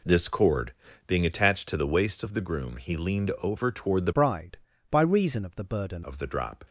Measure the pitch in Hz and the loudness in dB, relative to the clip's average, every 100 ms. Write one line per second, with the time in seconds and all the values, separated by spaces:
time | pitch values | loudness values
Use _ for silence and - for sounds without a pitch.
0 | - 87 - - 98 69 60 - - - | 4 4 4 4 4 2 -4 -12 -20 -20
1 | - 92 85 - 101 101 - 80 71 82 | -2 0 0 2 2 2 -4 -2 2 2
2 | 107 - 110 107 90 78 62 60 78 80 | 2 -2 -4 -6 -4 -4 -4 -10 -6 -4
3 | 87 101 98 - 95 104 123 - 98 95 | -2 0 -2 -2 -4 -2 -4 -2 0 2
4 | 87 143 143 90 87 - _ _ _ 151 | 2 2 2 0 -10 -20 _ _ _ 2
5 | 165 202 185 127 90 - 95 110 98 87 | 4 4 2 -2 -6 -8 -4 -4 -4 -8
6 | 82 69 67 69 57 53 - | -10 -8 -6 -4 -6 -8 -20